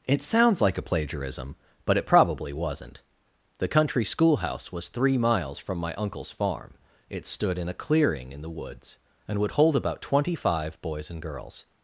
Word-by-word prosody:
It 140 +2 +2
sounds 230 - +5
like 95 -3 +3
a - - -2
plagiarism, 70 -5 -4 0.3
but - - +4
it - - -1
probably 70 - +5
wasn't. 75 -6 -6 0.6
The - - 0
country 155 -6 +3
schoolhouse 160 +7 +2
was 85 -1 -4
three 135 +2 +1
miles 115 - +1
from 95 - -5
my 85 -1 -4
uncle's 105 -1 -6
farm. - - -4 0.3
It - - -7
stood 90 -4 -1
in 85 0 -4
a - - -4
clearing 90 - +1
in 70 +1 -12
the 80 - -8
woods, 80 -1 -11 0.3
and 105 - -3
would 105 0 0
hold 155 +1 +5
about - - -1
twenty 145 +5 +1
five 80 - -2
boys 75 -2 -6
and 85 -1 -9
girls. 75 -5 -9
90 Hz, 180 wpm, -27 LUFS, -, 0.6 s, sounds